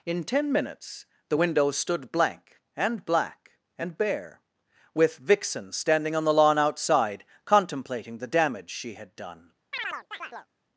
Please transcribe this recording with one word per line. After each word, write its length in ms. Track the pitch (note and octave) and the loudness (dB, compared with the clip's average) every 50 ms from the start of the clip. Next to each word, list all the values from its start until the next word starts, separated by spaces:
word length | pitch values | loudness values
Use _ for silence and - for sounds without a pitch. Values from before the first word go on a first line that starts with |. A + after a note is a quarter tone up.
| _ | _
In 200 | E3+ E3+ F3 E3+ | -4 -4 -4 -4
ten 280 | - A#3 C#4+ D4+ D4 | -2 -2 -2 0 0
minutes 540 | C4+ F#3+ B2+ G2+ D#2+ _ - - - - - _ _ _ _ _ | 0 -2 -2 -4 -10 _ -16 -18 -16 -18 -20 _ _ _ _ _
the 80 | D3+ | 2
window 360 | D3 E3+ F3 D#3 D3 C#3+ C#3+ | 2 2 2 4 2 2 2
stood 420 | C#3 - - - F3 D#3+ C3 A#2 | 0 -4 -4 -4 -4 -4 -6 -6
blank, 480 | - E3 E3 A#2+ F2 F2 _ _ _ _ _ _ _ | 0 0 0 0 0 -8 _ _ _ _ _ _ _
and 280 | C#3+ E3+ A3+ A#3+ G3 - | -4 -2 -2 -2 -6 -4
black, 540 | - E3 D#3+ A#2+ D#2+ - _ _ - _ _ _ _ _ | 0 0 0 0 -2 -8 _ _ -20 _ _ _ _ _
and 200 | - D#3+ F3+ D#3 | -10 -10 -10 -4
bare, 440 | - G#3+ G#3+ E3 G#2+ F2+ D#2+ - _ _ _ _ _ _ _ _ _ _ _ _ | -2 -2 -2 -2 -4 -6 -12 -18 _ _ _ _ _ _ _ _ _ _ _ _
with 240 | D#3 D#3+ D#3+ - - | 2 2 2 2 -6
Vixen 540 | B2+ C#3+ G3+ G3+ - - - C3 G2+ F#2+ | 4 4 4 4 4 -8 -8 -8 -8 -8
standing 420 | - - - D#3+ D#3 D#3 D3+ D#3 D#3+ | -10 -4 0 2 2 2 0 -2 -2
on 100 | D#3+ D#3 | 0 2
the 80 | D#3 | 4
lawn 240 | D3+ D#3 D3+ D3+ D3+ | 6 6 6 6 6
outside, 680 | D3+ D3 D3+ D3 - - - D#3+ C3+ A#2 G#2 G2+ G2+ - _ _ _ _ | 6 2 2 0 -2 0 2 4 4 2 0 -4 -10 -14 _ _ _ _
contemplating 720 | - G#3 G#3 F#3 F3+ D3+ C#3 B2 - B2+ A#2+ G2 A#2 A#2 A2 | 4 4 4 4 2 -8 -10 -8 -6 -8 -8 -8 -10 -12 -12
the 140 | B2 A#2 | -8 -2
damage 380 | E3 E3 D#3+ C#3+ A#2+ G2+ F2 - | 0 2 2 2 -2 -6 -12 -12
she 220 | - - - A#2+ | -14 -12 -12 -12
had 220 | G2+ G2 G#2+ F#2+ _ | -12 -14 -16 -18 _
done. 340 | - G#2 F2+ E2+ E2 E2 E2+ _ _ _ _ - C5 A4+ F#4+ E4 B3+ G3+ _ G#4+ E4+ F4 D4+ A#3+ G#3 D3+ _ _ _ _ _ _ | -14 -14 -14 -14 -16 -20 _ _ _ _ _ -12 -10 -10 -8 -10 -12 -12 _ -16 -14 -14 -14 -14 -16 -18 _ _ _ _ _ _